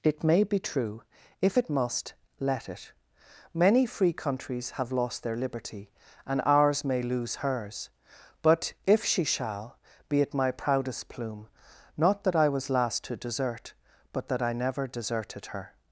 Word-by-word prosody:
It 155 0 +2
may 165 +6 +6
be 205 -1 0
true: 115 - -3 0.4
if 195 +6 +4
it 245 - +3
must, 130 -5 -1 0.3
let 135 -3 -2
it. - - -11 0.6
Many 200 +10 +6
free 185 -6 +1
countries 130 -4 -4
have 130 -2 -4
lost 125 -1 -1
their 115 -1 -2
liberty, 115 -5 -6 0.3
and 135 0 0
ours 145 0 +5
may 130 -2 0
lose 120 -1 -2
hers; 120 -7 -4 0.5
but, 160 +1 +4
if 210 +3 +6
she 175 - +3
shall, 110 -5 -2 0.3
be 145 -1 +3
it 145 - -2
my 130 -2 +2
proudest 135 -1 -1
plume, 110 -2 -9 0.5
not 195 +5 +3
that 185 -3 +2
I 155 -1 +6
was 135 -1 -2
last 125 -4 +1
to 120 - -5
desert, 120 0 -4 0.4
but - - -5
that 125 -1 -1
I 120 0 +1
never 130 +3 -2
deserted 115 -3 -5
her. - - -9
130 Hz, 160 wpm, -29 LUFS, 120-150 Hz, 0.6 s, may